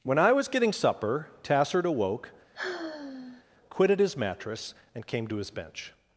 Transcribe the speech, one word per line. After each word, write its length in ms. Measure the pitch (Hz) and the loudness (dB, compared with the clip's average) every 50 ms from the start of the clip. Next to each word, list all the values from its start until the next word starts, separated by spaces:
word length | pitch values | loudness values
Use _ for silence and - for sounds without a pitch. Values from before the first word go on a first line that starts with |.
| _ | _
When 140 | 131 135 | 2 2
I 160 | 151 170 220 254 | 4 6 6 6
was 140 | 277 269 | 4 2
getting 260 | - - 254 233 220 - | 0 2 2 2 2 2
supper 560 | - - 123 - - 110 104 123 151 156 - - - - | 4 2 2 2 2 -2 -2 -2 -2 -4 -10 -18 -18 0
Tassard 420 | - 147 139 139 - - 180 170 | 2 4 4 4 4 2 0 2
awoke, 460 | 175 160 120 101 92 104 - - - - - _ _ _ - - 370 359 339 330 320 311 302 285 277 269 262 254 254 247 - _ _ _ _ _ _ | 2 2 2 2 2 0 -4 -6 -14 -20 -20 _ _ _ -10 -8 -8 -6 -8 -8 -10 -10 -12 -12 -12 -12 -14 -14 -16 -18 -20 _ _ _ _ _ _
quitted 300 | - - 185 190 202 185 | 0 2 4 4 4 4
his 180 | 202 185 - | 2 0 2
mattress, 560 | 147 113 98 87 - - 107 110 - - - - - _ _ _ | -2 -4 -4 -4 -6 -8 -8 -8 -8 -10 -14 -16 -18 _ _ _
and 100 | 117 107 | -14 -8
came 220 | - - 120 113 | -4 -4 -4 -2
to 80 | 110 110 | -2 -4
his 160 | 104 98 - | -4 -4 -6
bench. 420 | - 101 85 80 - - - - _ _ _ _ _ | -8 -10 -12 -10 -14 -16 -16 -16 _ _ _ _ _